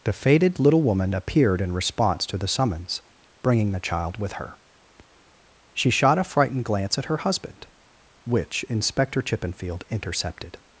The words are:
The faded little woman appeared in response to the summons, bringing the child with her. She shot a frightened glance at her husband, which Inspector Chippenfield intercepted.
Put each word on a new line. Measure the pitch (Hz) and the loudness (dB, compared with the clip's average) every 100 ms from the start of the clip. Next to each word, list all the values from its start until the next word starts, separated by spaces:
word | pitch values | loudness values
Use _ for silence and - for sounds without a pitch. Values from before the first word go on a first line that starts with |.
The | - | -4
faded | - 135 156 180 180 | 0 4 6 6 4
little | 139 160 | 4 6
woman | 139 95 95 | 4 2 2
appeared | 95 - 156 120 92 | -2 0 2 4 2
in | 92 | 0
response | 90 - - 107 85 - | -2 -4 0 0 0 -4
to | 95 | -4
the | 92 | -4
summons, | - 131 82 90 - _ _ _ _ | 0 0 -2 -8 -10 _ _ _ _
bringing | 127 117 107 | 0 2 2
the | 92 | -2
child | - 85 85 95 | -2 -2 -4 -6
with | 98 | -8
her. | - - - _ _ _ - - _ _ _ _ _ _ | -8 -12 -14 _ _ _ -20 -20 _ _ _ _ _ _
She | - 131 | -2 0
shot | - 135 165 | 4 4 2
a | |
frightened | 185 - 139 131 | 0 0 0 0
glance | 117 101 98 - | -2 -2 0 -4
at | |
her | - 156 | -4 -4
husband, | 196 190 - - - _ _ _ _ _ | -2 -4 -8 -16 -20 _ _ _ _ _
which | 117 120 - - | 0 0 0 -8
Inspector | - 113 - - 131 135 | -2 -2 0 0 0 -2
Chippenfield | - 110 90 90 90 85 - | -2 -4 -4 -6 -8 -8 -6
intercepted. | 110 90 - 92 - 82 - _ _ | -6 -6 -6 -6 -8 -14 -16 _ _